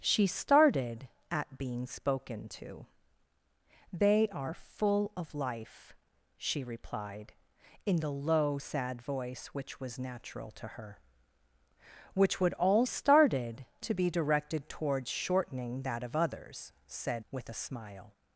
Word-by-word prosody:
She 210 - +5
started 175 - +5 0.2
at 145 -3 -3
being 125 -2 -4
spoken 135 +1 -4
to. - - -12 1.1
"They 205 +4 +5
are 160 -2 -5
full 205 0 0
of 165 -4 -7
life," 125 -6 -6 0.4
she 145 - -1
replied, 105 -3 -8 0.5
in 190 -4 +3
the 155 -2 -1
low 145 0 +2
sad 130 -3 -4
voice 130 -2 -5
which 140 0 -8
was 130 -1 -7
natural 125 -3 -8
to 110 - -11
her. 105 -3 -13 1.1
"Which 195 0 +4
would 180 -2 +3
all 200 +7 +4
started 135 - +5
to 220 - -2
be 180 -1 +1
directed 150 -2 0
towards 135 -5 -2
shortening 130 -10 -1
that 120 -3 -3
of 125 +3 -7
others," 165 +1 -3
said 115 -2 -4
With 130 -2 -7
a 115 - -9
smile. 105 -5 -8
135 Hz, 125 wpm, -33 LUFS, 120-175 Hz, 1.1 s, She